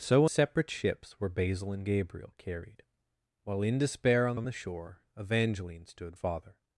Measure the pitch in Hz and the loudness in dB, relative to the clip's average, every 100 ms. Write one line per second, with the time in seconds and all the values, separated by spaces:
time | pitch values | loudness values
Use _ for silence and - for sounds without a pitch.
0 | - 131 156 - 143 - - - 101 - | 6 6 6 4 2 2 -2 0 -2 -2
1 | - - 98 90 92 92 98 98 98 101 | -10 -6 -4 0 0 0 -4 -6 0 0
2 | 90 92 95 - - 85 90 104 _ _ | 0 -8 -16 -14 -10 -10 -10 -20 _ _
3 | _ _ _ _ 101 98 104 131 143 - | _ _ _ _ -6 -2 0 0 -2 2
4 | 127 120 123 120 131 123 - 85 85 95 | 4 4 2 -2 -6 -8 -8 -8 -12 -18
5 | _ - 98 113 113 98 87 82 82 - | _ -14 -2 2 2 0 -6 -12 -18 -12
6 | 85 87 90 85 - _ _ | -12 -4 -4 -4 -8 _ _